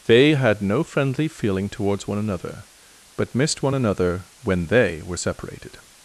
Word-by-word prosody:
They 130 +7 +8
had 110 -8 +2
no 100 +11 +1
friendly 145 -1 -1
feeling 100 -9 -3
towards 100 -2 -3
one 100 0 -3
another, 105 -4 -6 0.5
but - - -4
missed 145 +6 +1
one 140 -1 +1
another 90 -7 0 0.2
when 90 -5 -1
they - - +3
were - - -9
separated. - - -7
105 Hz, 160 wpm, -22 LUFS, 100-135 Hz, 0.5 s, They